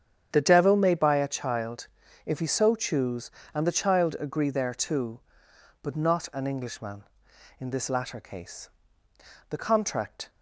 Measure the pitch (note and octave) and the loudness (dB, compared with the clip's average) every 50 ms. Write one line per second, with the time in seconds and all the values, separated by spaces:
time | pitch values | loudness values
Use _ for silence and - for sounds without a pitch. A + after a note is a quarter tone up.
0 | _ _ _ _ _ _ - D3+ C#3+ - F3+ F3 F3 G3 G3+ G3+ G3 F#3 F3 E3 | _ _ _ _ _ _ 0 2 6 8 6 8 8 6 4 6 4 2 4 4
1 | D#3 D3 D3 C#3+ C#3+ C#3 - - - C3+ A#2+ A#2 A2+ A2+ A#2+ - - - _ _ | 4 4 4 2 0 -2 -4 -6 -4 -4 -2 -2 -4 -6 -8 -12 -14 -20 _ _
2 | _ - - - _ - D3 - E3 D#3+ - - G#3+ A3 A#3 A3 - - E3+ C#3+ | _ -20 -20 -14 _ -6 -4 -2 -2 -4 2 4 4 4 4 2 -2 -2 0 0
3 | B2+ B2 A#2+ A#2+ - - _ - - - - D3+ D#3 E3+ E3 - - G3+ F#3+ F#3 | 0 0 -4 -6 -10 -12 _ -20 -20 -8 -4 -2 -2 0 -2 0 0 2 4 4
4 | F3 E3 - - D3+ C#3 - D#3 D3 C#3+ C3 C#3 C3 B2 A#2+ - - - D#3+ C#3 | 2 2 0 -4 -8 -4 -2 0 0 0 0 0 -2 -2 -2 -4 -4 -2 0 -2
5 | B2 A2+ A2+ - _ _ _ _ _ _ _ - - - _ _ - D3+ B2 D#3 | -2 -2 -6 -12 _ _ _ _ _ _ _ -20 -20 -20 _ _ -10 -6 -4 0
6 | D3+ E3 E3+ E3+ - - - C3+ C3+ C#3 C3+ C3 B2+ A#2 - - A2+ G2+ G2+ G2+ | 2 2 2 0 -2 -8 -6 -4 -4 -4 -4 -4 -6 -8 -8 -10 -10 -10 -10 -12
7 | G2+ _ _ _ _ _ - - - - - _ C3 B2+ B2 C3 - - C3 B2+ | -16 _ _ _ _ _ -20 -20 -20 -20 -16 _ -8 -6 -4 -4 -4 -2 -2 -2
8 | B2 - - A2 - - - F#2 F2 - - - - - _ _ _ _ _ _ | -4 -4 -12 -14 -14 -12 -12 -12 -12 -12 -16 -18 -18 -20 _ _ _ _ _ _
9 | _ _ _ _ - - - - _ _ - - - - A3+ G#3+ G#3 - - B2+ | _ _ _ _ -20 -20 -20 -20 _ _ -8 -8 0 0 0 2 0 -2 -4 -4
10 | G#2 - _ - - - _ _ | -4 -4 _ -16 -18 -18 _ _